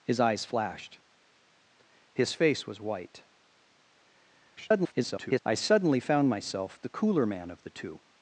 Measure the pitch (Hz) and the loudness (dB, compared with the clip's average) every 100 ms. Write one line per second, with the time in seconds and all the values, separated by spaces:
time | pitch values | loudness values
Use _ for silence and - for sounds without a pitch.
0 | - 120 117 104 - 117 104 80 - - | 0 2 2 2 -2 -2 -2 -6 -16 -20
1 | _ _ _ _ _ _ _ _ _ _ | _ _ _ _ _ _ _ _ _ _
2 | _ - 123 - 160 127 - 104 107 98 | _ 0 0 4 2 2 -4 -8 -6 -6
3 | 90 - _ _ _ _ _ _ _ _ | -8 -18 _ _ _ _ _ _ _ _
4 | _ _ _ _ _ - - 214 170 - | _ _ _ _ _ -20 0 2 2 -2
5 | 120 - - 123 - 110 - 214 175 131 | -4 -6 -2 0 0 -2 2 4 4 2
6 | - 147 139 101 - 98 95 - 127 - | 2 4 4 0 -4 -6 -6 -8 -12 -2
7 | 214 180 110 95 87 85 - - 95 78 | 2 2 0 -2 -10 -14 -16 -12 -12 -14
8 | _ _ | _ _